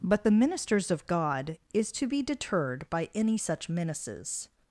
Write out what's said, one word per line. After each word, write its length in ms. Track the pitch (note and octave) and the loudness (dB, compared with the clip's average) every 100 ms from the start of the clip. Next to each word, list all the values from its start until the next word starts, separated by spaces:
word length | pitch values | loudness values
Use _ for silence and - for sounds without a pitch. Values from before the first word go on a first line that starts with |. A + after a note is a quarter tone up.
But 220 | F3+ G#3 | 2 4
the 80 | A3 | 6
ministers 580 | G#3+ C#4 F#4 - G#3 - | 6 6 2 0 0 2
of 160 | E3 - | -4 0
God 500 | F3 D3+ C3+ C#3 D#3+ _ | 0 0 -2 -6 -10 _
is 180 | G#3 A3 | -2 -2
to 140 | - C4 | -2 -2
be 160 | C#4 | -2
deterred 640 | C4+ C#4+ - F#3 C#3 B2+ - | -2 -4 0 0 0 -4 -4
by 200 | E3 E3 | -4 -2
any 220 | G#3 A3 | 0 0
such 340 | A3 - D#3+ - | 0 -2 -4 -2
menaces. 800 | E3+ E3 D#3 - G2 - - - _ _ | -2 -2 -6 -8 -10 -8 -10 -10 _ _